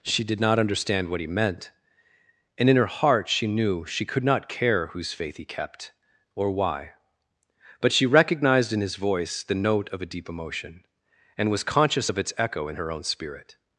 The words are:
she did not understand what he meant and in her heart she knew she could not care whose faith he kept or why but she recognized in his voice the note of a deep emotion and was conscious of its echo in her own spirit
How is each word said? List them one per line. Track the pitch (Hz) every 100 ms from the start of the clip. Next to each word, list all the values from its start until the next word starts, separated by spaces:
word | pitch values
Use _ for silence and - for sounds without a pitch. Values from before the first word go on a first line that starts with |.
she | - -
did | 110 104
not | 110 113
understand | 107 98 - 98 87
what | 87
he | 80
meant | 92 107 87 - _ _ _ _ _ _ _ _ -
and | 127
in |
her | 131 104
heart | - 151 120 -
she | - 110
knew | 107 110 90
she | 80 -
could | 110 135
not | 127 127 -
care | - 123 101 82
whose | 90 82
faith | - 80 76
he |
kept | 78 - 76 - - _ _ _ _
or | - 101
why | 95 92 71 76 - _ _ _ _ _ _ - -
but | 127
she | -
recognized | 131 151 165 156 143 131 113
in | 110
his | 98
voice | 95 101 92 82 -
the | -
note | 98 104 107 98
of | 92
a |
deep | 87 87 82
emotion | 82 82 - 80 85 _ _ _ _ _ -
and | 107
was | 104
conscious | - 151 151 139 -
of | 95
its | 92 -
echo | 113 82 76
in | 78
her | 80
own | 80
spirit | - - 78 69 - - _